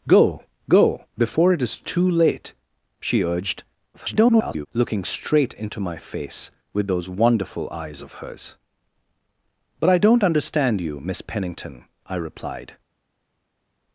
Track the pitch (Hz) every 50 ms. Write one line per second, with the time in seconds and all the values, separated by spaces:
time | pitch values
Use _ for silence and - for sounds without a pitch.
0 | _ - 175 208 156 92 80 73 - _ _ _ _ - 160 202 180 104 76 -
1 | - _ _ - 117 - - 156 170 185 180 147 131 - - - _ - - 175
2 | 180 185 175 165 165 156 - - - - _ _ _ _ _ _ _ _ _ _
3 | - - - 110 87 85 87 90 92 - - - - _ _ _ _ _ _ -
4 | - 113 104 - 220 247 226 226 - - - 76 71 _ _ 117 120 - 117 101
5 | 90 - - - - - 151 151 139 - - - 107 104 - 104 98 90 82 80
6 | - - - 85 73 69 - - - - _ _ _ _ _ 101 101 98 92 90
7 | 85 92 92 95 113 120 120 104 92 - - 87 78 - - 82 80 78 76 71
8 | 71 69 - - - 65 55 - - - - _ _ _ _ _ _ _ _ _
9 | _ _ _ _ _ _ _ _ _ _ _ _ _ _ _ _ - 175 185 175
10 | 170 214 240 240 220 175 160 151 - - - 156 139 127 110 95 87 80 73 69
11 | 71 90 92 - - - - 107 95 90 82 - - 80 67 62 - _ _ _
12 | _ - 95 90 82 78 _ - - 73 65 62 64 - - _ _ _ _ _
13 | _ _ _ _ _ _ _ _ _ _ _ _ _ _ _ _ _ _